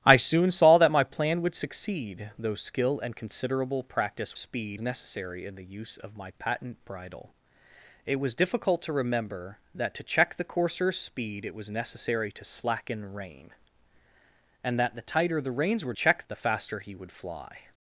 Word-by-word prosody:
I 135 - +12
soon 165 +8 +6
saw 170 -2 +9
that 165 -2 +8
my 145 -2 +6
plan 160 +5 -1
would 175 -1 0
succeed, 105 - -3
though 110 -2 -3
skill 130 +6 -1
and 120 -2 -6
considerable 130 +4 -3
practice 130 - -3
speed 105 -3 -6
necessary 95 -7 -4
in 100 -1 -11
the 95 - -15
use 100 +4 -7
of 105 +2 -15
my 95 -2 -12
patent 125 -2 -5
bridle. 90 -2 -13 0.7
It 140 - 0
was 135 -4 -2
difficult 180 - +1
to 160 - -4
remember 110 -7 -3 0.2
that - - -3
to - - -7
check - - +3
the 175 - -4
courser's 175 +2 0
speed 110 - -5
it - - -7
was 105 -1 -9
necessary 110 -1 -2
to - - -10
slacken 105 -4 -3
rein, 95 -9 -13 1.1
and 125 -1 -1
that 120 0 +1
the 115 - -10
tighter 160 +4 0
the 130 -1 -4
reins 170 - 0
were 125 - -4
check, - - +3
the - - -7
faster - - -2
he 100 - -14
would 90 -1 -15
fly. - - -11
120 Hz, 175 wpm, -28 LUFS, 105-155 Hz, 1.1 s, I